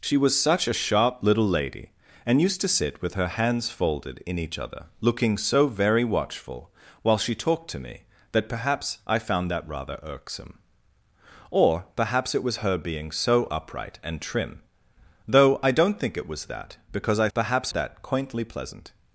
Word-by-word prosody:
She 145 - +2
was 140 0 +4
such 160 +6 +3
a 120 - +1
sharp 115 +4 +2
little 105 +1 +4
lady 75 -8 -2 0.3
and 125 +5 +4
used 190 +1 +2
to 195 - +2
sit 185 - +1
with 90 0 -3
her 90 -2 0
hands 120 +6 0
folded 75 -9 -3
in 90 -1 -4
each 80 -2 -5
other - - -10
looking 115 -1 +2
so 140 +8 +4
very 110 -1 +3
watchful 100 - -4 0.3
while 110 -1 +4
she 115 +2 -1
talked 165 +4 -1
to - - -7
me - - -13 0.3
that 110 0 +1
perhaps 130 +4 -2
I 110 +1 +1
found 90 -5 -2
that 85 -1 -4
rather 65 -3 -8
irksome. - - -11 0.9
Or 85 +3 +4
perhaps 125 +3 0
it - - 0
was 120 -3 -1
her 100 -4 0
being 80 -2 -7
so 120 +8 +3
upright 80 +1 -7
and 80 -2 -7
trim, - - -4 0.7
though 135 0 +7
I 135 - +5
don't 180 +9 +3
think - - -3
it - - -6
was 75 -1 -7
that, - - -11 0.2
because 110 0 0
I 110 -1 +4
perhaps 125 +3 0
that - - -4
quaintly 130 -3 -3
pleasant. - - -10
115 Hz, 180 wpm, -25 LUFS, 90-130 Hz, 0.9 s, though